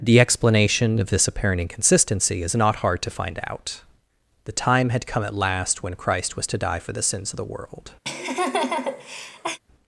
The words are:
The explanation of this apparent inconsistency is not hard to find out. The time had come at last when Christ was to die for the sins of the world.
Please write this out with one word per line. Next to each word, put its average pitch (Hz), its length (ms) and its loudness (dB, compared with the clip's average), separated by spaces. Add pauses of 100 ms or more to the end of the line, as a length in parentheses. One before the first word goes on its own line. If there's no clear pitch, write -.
The 117 160 8
explanation 110 760 4
of 101 140 0
this - 160 2
apparent 92 340 0
inconsistency 92 800 2
is 87 140 -4
not 107 220 4
hard 90 260 0
to 95 80 -6
find 87 360 -8
out. - 360 -10 (640)
The - 80 -10
time 127 360 2
had 117 160 -2
come 107 200 -2
at 104 100 -8
last 92 480 -2
when 92 120 -6
Christ - 420 -2
was - 100 -4
to - 100 -4
die 90 220 -2
for - 140 -8
the 110 80 -6
sins 98 320 -4
of - 40 -8
the 113 60 -6
world. - 480 -12 (2000)